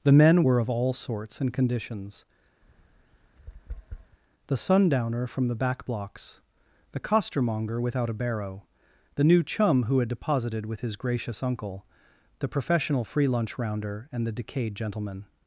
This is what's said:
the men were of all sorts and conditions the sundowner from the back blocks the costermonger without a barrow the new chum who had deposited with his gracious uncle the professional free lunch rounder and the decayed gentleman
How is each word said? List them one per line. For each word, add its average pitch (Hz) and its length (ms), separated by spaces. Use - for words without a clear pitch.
the 143 80
men 156 340
were 127 180
of 110 80
all 123 240
sorts 110 480
and 127 120
conditions 120 720
the 135 100
sundowner 127 720
from 123 220
the 120 60
back 127 300
blocks - 560
the 135 80
costermonger 117 800
without 120 300
a 113 60
barrow 104 500
the 143 80
new 170 180
chum 156 400
who 127 160
had 120 100
deposited 117 560
with 107 160
his 110 160
gracious 123 460
uncle 104 420
the - 100
professional 143 560
free 143 240
lunch 117 300
rounder 107 520
and 117 160
the 113 60
decayed 113 440
gentleman 104 500